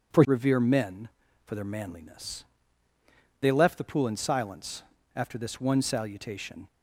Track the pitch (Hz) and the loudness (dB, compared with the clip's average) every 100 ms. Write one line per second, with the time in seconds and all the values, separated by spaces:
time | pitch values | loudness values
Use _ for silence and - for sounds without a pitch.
0 | _ - 135 127 135 127 120 135 104 92 | _ 6 6 6 4 4 4 2 0 -8
1 | 113 _ _ _ - 104 101 107 98 85 | -16 _ _ _ -10 -8 -6 -8 -10 -14
2 | 80 - - - - _ _ _ _ _ | -18 -16 -14 -14 -18 _ _ _ _ _
3 | _ _ _ _ 135 135 170 - - 156 | _ _ _ _ 2 4 4 2 -4 -2
4 | 123 107 - 135 104 85 - - - _ | 0 -2 -2 -2 -4 -10 -14 -14 -18 _
5 | _ - 123 113 113 - 127 135 131 120 | _ -8 -8 -6 -10 -4 0 2 2 -4
6 | 110 101 - 98 - 82 - _ | -6 -10 -12 -10 -12 -14 -20 _